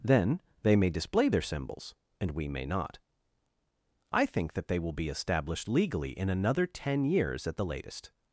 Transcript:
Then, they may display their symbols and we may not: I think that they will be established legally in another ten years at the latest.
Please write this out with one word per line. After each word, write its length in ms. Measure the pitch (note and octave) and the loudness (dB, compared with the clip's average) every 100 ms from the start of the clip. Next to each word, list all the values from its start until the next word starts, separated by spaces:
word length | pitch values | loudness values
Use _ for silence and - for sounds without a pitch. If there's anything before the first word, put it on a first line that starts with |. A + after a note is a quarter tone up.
Then, 380 | A2+ C3 F#2 F3 _ _ | 6 6 6 0 _ _
they 120 | G#2+ | 4
may 140 | G#2 F#2 | 6 6
display 400 | D#2+ - G#3 C#4 | 0 0 2 4
their 120 | G2 | 2
symbols 540 | - D2+ C2 - - - _ _ | 0 -6 -6 -10 -14 -20 _ _
and 120 | F#2 | -4
we 160 | D2 D2 | -2 -4
may 180 | C2+ | -4
not: 340 | C2 F#2 D2 - _ _ _ _ _ _ _ _ _ _ _ | -4 -4 -4 -10 _ _ _ _ _ _ _ _ _ _ _
I 140 | A3 | 0
think 280 | C4+ - E2 | 2 0 -2
that 160 | - - | -4 -2
they 100 | F2+ | -2
will 140 | E2 | -2
be 160 | D#2 D#2+ | -4 -4
established 600 | C#2+ - E2 D2 D#2+ - | -4 -2 -2 0 -6 0
legally 420 | C3 G3+ E2+ C#2 | 0 0 -2 -4
in 180 | - F#2+ | -2 0
another 380 | F#2 G2+ C#3+ F3+ | 2 2 0 -2
ten 380 | - C#3+ C#3 | -4 -2 0
years 420 | C#3 F#3 E2 B1+ E2 | 2 2 0 -2 -6
at 100 | D#2 | -4
the 80 | |
latest. 460 | F#2 C#2 - - - _ _ | -4 -4 -8 -16 -18 _ _